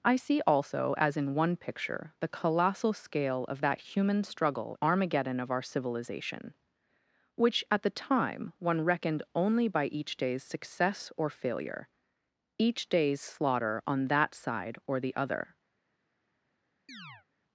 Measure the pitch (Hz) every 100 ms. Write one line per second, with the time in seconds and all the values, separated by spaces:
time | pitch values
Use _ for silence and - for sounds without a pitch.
0 | 240 254 - 294 - 143 143 139 131 -
1 | 151 147 139 139 165 175 - - - -
2 | - _ 165 - 170 160 180 190 226 208
3 | - 151 135 127 127 135 143 - - 202
4 | 196 202 202 - 156 127 113 107 151 180
5 | 185 147 135 127 127 127 - 143 123 120
6 | 120 85 - - - - _ _ _ _
7 | _ _ _ - 233 - - 208 202 -
8 | - 262 131 57 - _ 170 165 160 175
9 | 170 156 - - 196 226 226 160 143 151
10 | - - 131 127 - - - - 180 196
11 | - - 151 - 127 90 73 - - _
12 | _ _ _ _ _ - 226 233 - 175
13 | 147 143 - - 143 123 113 107 - 135
14 | 135 147 - - - 117 87 - - 131
15 | 127 - 135 78 50 _ _ _ _ _
16 | _ _ _ _ _ _ _ _ - -
17 | 1077 - _ _ _